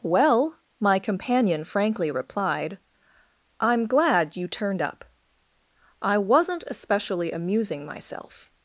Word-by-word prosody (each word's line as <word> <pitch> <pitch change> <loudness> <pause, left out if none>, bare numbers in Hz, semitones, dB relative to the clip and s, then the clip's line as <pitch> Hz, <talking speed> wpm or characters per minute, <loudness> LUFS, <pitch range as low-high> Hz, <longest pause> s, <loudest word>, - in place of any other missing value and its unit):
"Well," 245 - +4 0.2
my 200 -2 +4
companion 195 -3 0
frankly 200 -1 -1
replied, 190 +7 -3 0.8
"I'm 230 +1 +3
glad 240 - +3
you 180 -1 -5
turned 200 0 -3
up. - - -5 1.0
I 205 - +2
wasn't 305 - +3
especially 200 -5 -1
amusing 180 -3 -2
myself." 145 - -9
200 Hz, 105 wpm, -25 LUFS, 180-230 Hz, 1.0 s, Well